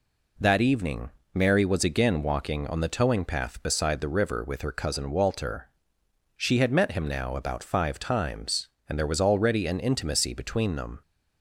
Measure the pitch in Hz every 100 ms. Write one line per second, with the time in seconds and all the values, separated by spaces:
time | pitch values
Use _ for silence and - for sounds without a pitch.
0 | _ _ _ - 101 98 123 131 85 62
1 | 60 - _ 92 95 101 95 92 90 78
2 | 120 82 73 71 - 73 71 82 80 -
3 | 123 113 82 71 62 - 76 - 78 73
4 | 76 87 98 60 65 69 76 - 78 71
5 | 69 76 98 - - - - _ _ _
6 | _ _ _ _ - 123 127 147 202 92
7 | 76 67 64 67 69 62 - 98 78 69
8 | - 123 76 53 - - - _ - 76
9 | 76 80 95 101 117 113 82 90 123 131
10 | 82 - - 60 - 113 110 73 60 60
11 | _ _ _ _